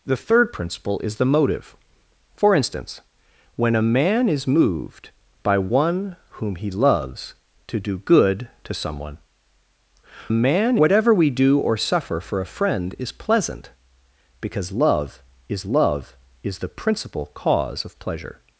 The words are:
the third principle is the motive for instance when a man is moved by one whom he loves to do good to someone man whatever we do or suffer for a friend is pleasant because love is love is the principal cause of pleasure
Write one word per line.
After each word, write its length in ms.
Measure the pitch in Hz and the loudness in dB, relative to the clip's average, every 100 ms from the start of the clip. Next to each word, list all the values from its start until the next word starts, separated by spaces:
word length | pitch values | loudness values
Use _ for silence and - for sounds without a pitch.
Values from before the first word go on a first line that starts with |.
the 120 | 139 127 | -2 -4
third 340 | - 233 233 | 4 4 4
principle 480 | - 87 - 98 101 | -2 -8 -6 -4 -2
is 180 | 104 104 | -4 -2
the 80 | |
motive 500 | 131 151 131 78 - - _ _ _ _ _ | 2 2 2 0 -6 -20 _ _ _ _ _
for 200 | _ 208 | _ 4
instance 460 | 180 120 73 - - _ _ _ _ _ | 4 0 -6 -10 -18 _ _ _ _ _
when 200 | - 117 | -2 2
a 60 | 117 | 2
man 460 | 113 120 165 226 247 | 2 2 2 0 0
is 200 | 147 131 | 0 0
moved 640 | 151 123 82 52 - - _ _ _ | 2 2 0 -6 -14 -20 _ _ _
by 140 | 104 101 | 0 0
one 580 | 95 123 160 175 196 175 _ | 2 0 0 -2 -6 -12 _
whom 240 | - 110 | -8 -6
he 160 | 90 104 | -4 -6
loves 640 | 92 135 90 65 110 - - _ _ - | 0 2 2 -2 -12 -16 -20 _ _ -8
to 120 | 113 | -6
do 200 | 101 95 | -4 -6
good 500 | - 170 98 98 120 _ | 4 4 4 0 -8 _
to 100 | - | -12
someone 460 | - 82 73 73 76 _ _ _ _ _ _ _ _ _ - - | -8 -8 -8 -10 -14 _ _ _ _ _ _ _ _ _ -20 -2
man 460 | 113 127 170 226 240 | 0 2 2 2 2
whatever 360 | 156 202 226 | 4 4 4
we 160 | 208 156 | 4 2
do 280 | 123 135 143 | 4 4 4
or 180 | - 110 | 2 -2
suffer 440 | - 175 - 82 | 0 -2 -2 -6
for 200 | - 98 | -2 -4
a 60 | 90 | -4
friend 480 | - 196 110 90 - | -2 0 0 -4 -6
is 120 | 123 | -10
pleasant 600 | - - 220 - 60 - _ _ _ _ _ _ _ | -8 0 0 0 -10 -16 _ _ _ _ _ _ _
because 320 | 110 107 90 | -6 -6 -4
love 520 | 98 147 87 73 - _ _ - | 0 2 2 -2 -12 _ _ -8
is 160 | 101 | -8
love 520 | 95 139 117 71 65 - _ _ | -2 0 2 0 -6 -20 _ _
is 160 | 104 92 | -8 -6
the 100 | 90 | -10
principal 600 | - - 208 104 78 73 | -6 -4 -4 -6 -8 -8
cause 580 | - 165 110 65 - - | -6 0 0 -2 -8 -12
of 120 | _ | _
pleasure 420 | - 82 76 - _ | -8 -8 -10 -16 _